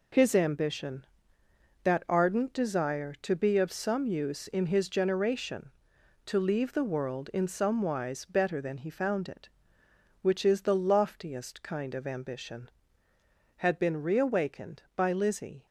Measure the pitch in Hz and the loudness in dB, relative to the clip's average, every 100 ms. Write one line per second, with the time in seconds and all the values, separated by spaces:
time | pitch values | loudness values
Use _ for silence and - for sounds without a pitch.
0 | _ - 262 196 160 147 151 - 143 135 | _ 4 6 6 2 0 -2 -4 -8 -10
1 | - _ _ _ _ _ _ _ 180 175 | -14 _ _ _ _ _ _ _ 0 0
2 | - 175 175 214 262 - 240 190 151 147 | 2 4 4 2 -2 -2 0 0 0 -2
3 | 143 143 - 180 208 202 185 - - 247 | -6 -10 -4 0 2 2 0 -2 -2 -2
4 | 262 160 143 147 - 185 175 196 190 196 | -2 -2 -2 -4 -6 -2 2 0 0 0
5 | 185 190 208 254 - 107 - _ _ _ | 0 2 0 -2 -6 -10 -12 _ _ _
6 | _ _ - 202 185 208 254 302 254 156 | _ _ -2 0 2 2 0 -2 0 0
7 | 135 131 139 190 185 - 202 226 185 139 | -2 -4 -6 -2 -2 0 0 0 0 -2
8 | 123 135 - 190 190 156 135 135 151 - | -4 -8 -2 0 0 -2 -6 -8 -10 -4
9 | 190 202 180 - - _ _ _ _ _ | -2 -2 -4 -12 -20 _ _ _ _ _
10 | _ _ 185 190 196 196 - 190 185 202 | _ _ 2 4 4 4 2 2 4 4
11 | 208 - 165 127 120 - - 156 135 131 | 4 -4 -10 -8 -10 -16 -8 -6 -6 -6
12 | 135 131 131 120 - 117 120 _ _ _ | -6 -8 -8 -10 -10 -12 -14 _ _ _
13 | _ _ _ _ _ _ 180 160 175 156 | _ _ _ _ _ _ 0 2 0 0
14 | 151 214 269 208 147 - 107 - _ - | 0 2 2 2 0 -6 -14 -16 _ 0
15 | 185 185 208 202 110 135 _ | 0 2 0 -2 -10 -14 _